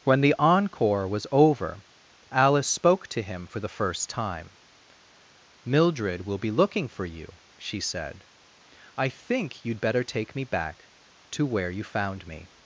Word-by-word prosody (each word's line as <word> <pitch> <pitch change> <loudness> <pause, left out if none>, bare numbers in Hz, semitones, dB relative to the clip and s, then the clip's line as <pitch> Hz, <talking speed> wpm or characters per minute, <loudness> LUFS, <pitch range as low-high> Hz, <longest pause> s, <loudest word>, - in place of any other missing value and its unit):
When 135 -1 +5
the 140 +1 +7
"encore" 150 - +3
was 105 +2 -4
over, 150 +2 +4 0.5
Alice 135 +1 +5
spoke 180 +2 +4
to 115 - -3
him 90 -4 -10
for - - -9
the - - -8
first - - -2
time. - - -6 1.1
"Mildred 120 - +2
will 100 -1 -4
be 110 - -3
looking 190 - +2
for 100 -5 -8
you," 80 -3 -13 0.2
she - - -6
said. - - -5 0.7
"I 130 +2 +1
think 175 - -5
you'd 115 -3 -5
better 120 +4 +1
take 110 -3 -5
me 135 - -4
back 80 -11 -5 0.4
to 150 - 0
where 105 -9 -2
you 95 +4 -7
found 95 -4 -5
me." 85 +1 -15
120 Hz, 155 wpm, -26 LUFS, 100-145 Hz, 1.1 s, the